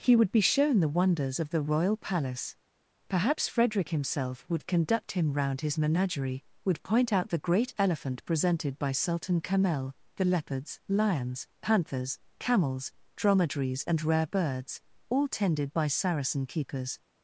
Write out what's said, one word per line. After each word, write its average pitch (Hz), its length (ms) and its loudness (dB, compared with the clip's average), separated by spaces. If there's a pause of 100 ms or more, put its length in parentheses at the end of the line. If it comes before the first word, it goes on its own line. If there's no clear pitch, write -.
He 247 120 6
would 220 180 6
be 214 80 4
shown 277 400 2
the 147 140 2
wonders 160 440 2
of 156 120 -4
the 160 100 0
royal 156 380 0
palace. 135 580 -4 (540)
Perhaps 190 380 0
Frederick 220 420 0
himself 135 580 -4
would 165 180 -2
conduct 180 460 0
him 156 220 0
round 139 260 -2
his 151 160 -4
menagerie, 151 680 -2 (220)
would - 180 -2
point 240 300 0
out 185 160 0
the 160 160 -2
great 196 340 0
elephant 160 460 -2
presented 160 540 0
by 139 140 -2
Sultan 170 500 -2
Kamel, 170 500 0 (240)
the - 80 0
leopards, 156 640 -2
lions, 180 600 -2 (120)
panthers, 151 580 0 (200)
camels, 143 540 0 (220)
dromedaries 147 720 0
and 160 160 0
rare 160 240 2
birds, 143 540 -4 (300)
all 269 180 2
tended 151 460 0
by 156 120 2
Saracen 143 600 -2
keepers. 131 520 -6 (260)